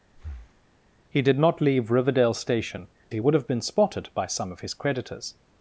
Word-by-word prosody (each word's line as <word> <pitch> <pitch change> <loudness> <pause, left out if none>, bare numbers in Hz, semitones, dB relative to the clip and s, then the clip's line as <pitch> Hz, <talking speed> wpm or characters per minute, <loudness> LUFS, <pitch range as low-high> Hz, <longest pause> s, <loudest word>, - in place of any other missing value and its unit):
"He 140 - +2
did 135 +1 +4
not 165 +1 +4
leave 130 -6 +2
Riverdale 125 -1 +3
Station, 110 -7 -4 0.2
he 110 - -5
would 140 +7 +3
have 150 -6 +2
been 120 -4 -2
spotted 210 -1 0
by - - -3
some 90 - -4
of 90 - -17
his - - -7
creditors." 140 -4 -5
130 Hz, 170 wpm, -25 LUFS, 115-145 Hz, 0.2 s, did